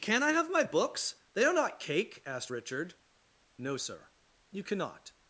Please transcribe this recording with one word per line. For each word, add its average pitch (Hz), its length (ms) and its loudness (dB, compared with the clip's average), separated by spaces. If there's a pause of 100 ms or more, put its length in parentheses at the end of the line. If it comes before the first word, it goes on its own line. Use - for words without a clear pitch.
"Can 233 220 2
I 302 80 4
have 330 200 2
my 330 120 4
books? - 540 0 (180)
They 208 120 2
are 320 80 6
not 294 260 2
cake," 165 460 -2
asked 127 280 -6
Richard. 131 460 -6 (600)
"No, 131 200 -4
sir; 98 320 -8 (420)
you 196 100 -8
cannot. 180 500 -4 (180)